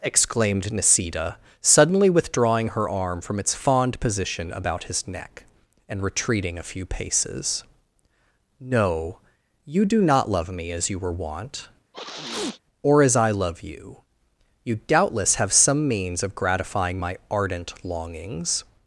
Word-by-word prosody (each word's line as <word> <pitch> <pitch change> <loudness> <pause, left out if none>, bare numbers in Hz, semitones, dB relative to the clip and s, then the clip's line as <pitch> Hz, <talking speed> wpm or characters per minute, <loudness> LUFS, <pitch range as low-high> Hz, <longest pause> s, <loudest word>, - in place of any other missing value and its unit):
exclaimed 105 -3 +2
Nisida, 95 -4 +3 0.2
suddenly 190 +6 +7
withdrawing 115 -10 +1
her 105 -2 -3
arm 90 -3 -5
from 100 +3 -6
its 100 - +1
fond 130 -3 0
position 100 -7 -4
about - - -6
his - - -4
neck, - - -13 0.4
and 100 -2 -8
retreating 95 -2 -2
a 80 - -11
few 95 +2 -10
paces. 95 +1 -2 1.0
"No; 100 -10 -2 0.5
you 185 +9 +1
do 220 +2 +2
not 135 - +3
love 90 -3 -2
me 85 -2 -9
as 85 +1 -2
you 100 - -6
were 90 -1 -6
wont, 80 -3 -10 1.1
or 145 +1 +6
as 130 -3 +5
I 110 -1 +3
love 95 -5 -4
you! - - -16 0.6
You 115 -3 -4
doubtless 110 - +2
have 95 -1 -2
some 145 +6 +7
means 95 -7 -3
of 100 +1 -5
gratifying 95 0 -3
my 90 +1 -6
ardent 95 -4 -5
longings. 85 -1 -5
100 Hz, 135 wpm, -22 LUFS, 90-120 Hz, 1.1 s, suddenly